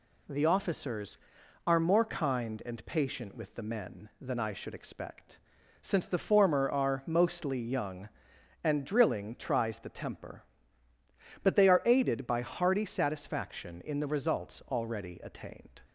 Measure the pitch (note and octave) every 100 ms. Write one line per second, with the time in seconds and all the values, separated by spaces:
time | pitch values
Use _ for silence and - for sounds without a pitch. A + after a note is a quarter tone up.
0 | _ _ - C#3+ D#3 F#3+ F#3+ D#3 C3+ A2
1 | G2+ - _ - - _ - E3 E3 G#3
2 | A3+ - D3+ B2+ A#2 A2 A#2+ A#2+ - E3
3 | C3+ - G#2 - G2 - G#2+ A2+ G2 F#2+
4 | G#2+ _ B2+ A#2+ G#2+ G2 - - - -
5 | F#2+ - _ - _ _ _ _ - G3
6 | - E3+ - G#3 F#3+ C#3+ C3+ C#3 C3+ C3+
7 | D3 E3 F3 - C#3+ C3 A#2 B2+ G2+ F#2
8 | F2+ - _ - _ _ D#3+ D3+ C3 A3
9 | F#3+ A2 G#2 A#2+ - C3+ A2+ A2 G#2+ -
10 | C#3 G#2+ - - _ _ _ _ _ _
11 | _ _ - - F#3+ D#3+ F#3+ F3+ A3+ C4
12 | E3+ A#2 B2+ A#2+ A#2+ - F3+ F#3+ G#3+ -
13 | D3 D3+ - C#3+ F2+ - F#2 E2+ D3 C#3+
14 | D3 D3 C3+ A#2+ F2+ - - B2+ A2+ A2
15 | F2+ F2 - - G2+ - - - -